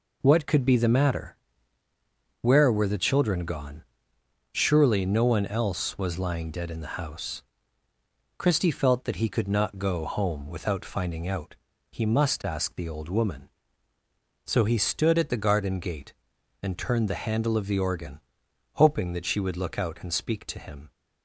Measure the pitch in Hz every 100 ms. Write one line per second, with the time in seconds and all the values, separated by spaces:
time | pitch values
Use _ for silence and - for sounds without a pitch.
0 | _ _ 131 160 - 147 123 123 113 123
1 | 143 110 - _ _ _ _ _ _ _
2 | _ _ _ _ 120 139 143 104 101 101
3 | - 139 120 90 85 78 71 76 _ _
4 | _ _ _ _ _ - - 151 139 101
5 | 92 107 123 110 101 110 110 90 - -
6 | 92 85 90 85 82 85 85 80 76 -
7 | 80 76 - - _ _ _ _ _ _
8 | _ _ _ _ 180 165 175 - 131 127
9 | - 92 110 - 95 104 107 98 98 87
10 | 78 - 95 73 71 82 - 95 - -
11 | 90 82 87 95 - - _ _ _ -
12 | 110 123 143 - 95 78 - - 82 78
13 | 76 101 110 71 67 _ _ _ _ _
14 | _ _ _ _ - 127 107 113 - -
15 | 156 165 156 117 104 104 98 92 87 76
16 | - _ _ _ _ _ 98 90 - 120
17 | 107 85 - 110 113 110 101 98 92 90
18 | - 69 _ _ _ _ _ - 156 151
19 | 90 87 - 107 95 85 90 - 87 80
20 | 87 - - 110 - - - 73 71 _
21 | _ _